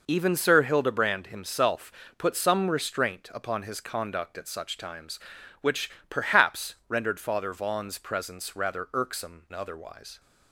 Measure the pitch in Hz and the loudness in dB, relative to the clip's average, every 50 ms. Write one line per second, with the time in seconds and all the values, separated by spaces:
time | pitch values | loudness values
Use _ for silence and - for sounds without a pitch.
0 | _ - 156 175 165 185 180 156 - 175 170 160 135 123 151 147 131 131 110 113 | _ 0 0 2 4 2 2 4 6 8 8 8 8 6 2 4 4 4 2 4
1 | 110 107 98 95 90 - 113 101 92 - - - 131 113 87 - - - - - | 4 4 2 0 -4 -10 -12 -12 -10 -8 0 2 2 2 2 0 -8 -20 -20 -20
2 | - - _ _ - 208 - - - 180 180 196 190 185 160 143 - - - 135 | -20 -20 _ _ -2 0 0 2 4 4 4 4 4 2 0 0 -2 -2 0 2
3 | 131 110 92 90 - - - 87 - 117 113 107 98 107 104 - _ - - 113 | 0 0 0 -6 -16 -14 -12 -10 -4 -4 -4 -4 -4 -6 -10 -10 _ -4 -2 -2
4 | 110 104 92 90 85 - - 90 85 - - - 85 - - - - 87 85 82 | -2 -2 -2 -4 -4 -4 -10 -14 -12 -8 -8 -8 -8 -8 -10 -10 -8 -10 -10 -12
5 | 78 80 - - - - - - - - - _ - 143 139 - - - - - | -12 -12 -12 -12 -12 -18 -18 -18 -20 -20 -18 _ 0 0 0 0 -6 -6 -8 -20
6 | - _ - 131 - - 131 - 101 87 - - - - - _ _ _ 117 117 | -16 _ -4 -2 -2 4 6 6 6 6 2 -6 -10 -10 -10 _ _ _ -2 0
7 | 110 110 101 - - 120 107 104 98 98 90 87 101 104 107 107 101 101 95 - | 0 0 -4 -2 -2 -2 -2 0 -2 -4 -4 -2 -2 -2 -2 -2 -4 -6 -10 -12
8 | - - 110 95 92 - 92 92 - - - 98 98 95 87 90 90 _ - 131 | -8 -4 -4 -4 -4 -6 -12 -10 -12 -10 -4 -2 -2 -2 -2 -4 -8 _ -2 -2
9 | 127 - - - - 85 85 80 78 _ 90 90 98 90 82 80 82 - - - | -2 -2 -4 -10 -10 -10 -14 -18 _ _ -8 -8 -8 -8 -8 -12 -12 -16 -16 -16
10 | - - - - _ _ _ _ _ _ | -16 -18 -18 -18 _ _ _ _ _ _